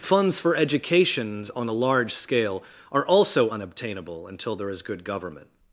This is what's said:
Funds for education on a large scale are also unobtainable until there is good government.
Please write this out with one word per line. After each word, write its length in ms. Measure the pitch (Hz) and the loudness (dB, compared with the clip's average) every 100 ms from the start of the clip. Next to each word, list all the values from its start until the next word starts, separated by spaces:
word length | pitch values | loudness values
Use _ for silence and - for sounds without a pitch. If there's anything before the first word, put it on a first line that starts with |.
Funds 380 | - 196 196 - | 4 4 4 2
for 160 | 170 | 0
education 920 | 156 151 143 - 170 185 - 107 104 104 | 2 0 0 2 4 4 2 -4 -8 -10
on 140 | 127 117 | -6 -4
a 40 | |
large 380 | 113 127 131 113 | 0 2 2 0
scale 520 | - - 123 107 95 - - - | -4 0 0 2 -4 -10 -20 -2
are 140 | 139 | -2
also 460 | 139 190 190 147 110 | 4 4 6 4 2
unobtainable 800 | 110 95 - 117 95 85 82 92 | 0 -8 -8 -8 -8 -10 -12 -12
until 260 | 95 120 | -8 -6
there 140 | 101 98 | -6 -6
is 120 | 92 | -6
good 220 | - 95 | -8 -8
government. 460 | 90 101 87 73 73 _ _ | -6 -6 -8 -14 -20 _ _